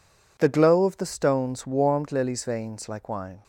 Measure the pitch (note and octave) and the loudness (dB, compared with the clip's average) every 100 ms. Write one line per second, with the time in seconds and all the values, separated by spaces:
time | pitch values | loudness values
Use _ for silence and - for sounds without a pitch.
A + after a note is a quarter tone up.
0 | _ _ _ _ D#3 D3 D#3+ F3 F#3+ - | _ _ _ _ 2 6 6 6 2 -2
1 | F#3 - D3 C3+ B2+ B2+ C3 C3 C#3+ D3 | -10 -2 0 0 -2 -6 -4 0 2 0
2 | D3 C3+ B2+ B2 - A2+ A2 G#2+ - G#2+ | -2 -2 -2 -4 -6 -6 -8 -12 -12 -12
3 | - G#2 F#2 F#2 | -10 -10 -10 -14